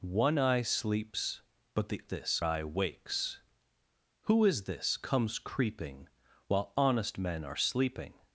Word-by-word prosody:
one 115 Hz, -, +2 dB
eye 130 Hz, -2 st, +4 dB
sleeps, 110 Hz, -1 st, -1 dB, 0.3 s
but -, -, -1 dB
the -, -, -4 dB
this -, -, 0 dB
eye 80 Hz, -1 st, 0 dB
wakes! 85 Hz, +2 st, -2 dB, 0.8 s
Who 220 Hz, 0 st, +5 dB
is 150 Hz, -, +4 dB
this -, -, 0 dB
comes 115 Hz, -4 st, 0 dB
creeping, 90 Hz, -, -4 dB, 0.4 s
while 100 Hz, 0 st, 0 dB
honest 125 Hz, -8 st, +3 dB
men 85 Hz, -4 st, -3 dB
are 70 Hz, +1 st, -8 dB
sleeping?" 130 Hz, 0 st, 0 dB
110 Hz, 130 wpm, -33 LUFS, 90-130 Hz, 0.8 s, Who